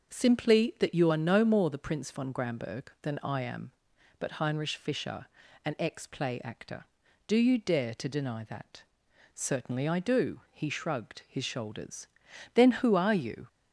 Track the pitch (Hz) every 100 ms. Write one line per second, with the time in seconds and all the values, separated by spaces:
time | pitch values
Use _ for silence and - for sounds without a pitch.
0 | _ - 254 240 - 220 226 - 180 170
1 | 165 156 160 202 226 214 165 156 - 151
2 | 127 - 135 127 120 117 117 107 - _
3 | 156 143 - 139 123 117 120 _ _ _
4 | _ _ - - 151 151 151 - - 143
5 | - 104 - _ - - - - 165 -
6 | - - 135 120 123 - - - - _
7 | _ _ - 220 240 254 196 160 117 113
8 | 139 147 135 113 110 107 - - _ _
9 | _ _ _ - - 135 - 127 147 175
10 | 180 254 135 80 _ - 151 - 170 135
11 | 104 - _ 135 127 131 110 107 - -
12 | - _ _ - - - 254 220 247 185
13 | 190 208 117 - 127 _ _